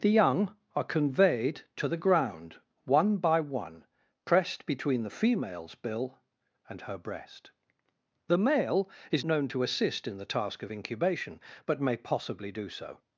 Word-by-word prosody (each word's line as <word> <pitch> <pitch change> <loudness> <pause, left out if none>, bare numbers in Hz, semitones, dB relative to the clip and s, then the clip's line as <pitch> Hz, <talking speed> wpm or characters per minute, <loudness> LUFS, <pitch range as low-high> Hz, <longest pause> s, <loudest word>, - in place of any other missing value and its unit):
The 210 +2 +6
young 205 -1 +4 0.2
are - - -2
conveyed 145 -2 +3
to - - -1
the 170 0 -3
ground, 110 - +2 0.3
one 160 +10 +5
by 165 -3 +4
one, 120 - -6 0.4
pressed 185 +1 +3
between 135 -4 0
the 105 - -8
female's 95 - -1
bill 125 +3 -5 0.5
and - - -12
her - - -8
breast. - - -11 0.7
The 175 +1 +4
male 205 - +3 0.2
is 155 - +2
known 155 -3 +2
to 130 0 -1
assist 125 - 0
in 100 - -6
the 100 - -9
task - - -2
of 100 - -9
incubation, 120 - -3 0.3
but 155 -3 -1
may 130 -3 +2
possibly 105 -3 -5
do 105 -2 -7
so. - - -11
145 Hz, 155 wpm, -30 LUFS, 115-180 Hz, 0.7 s, The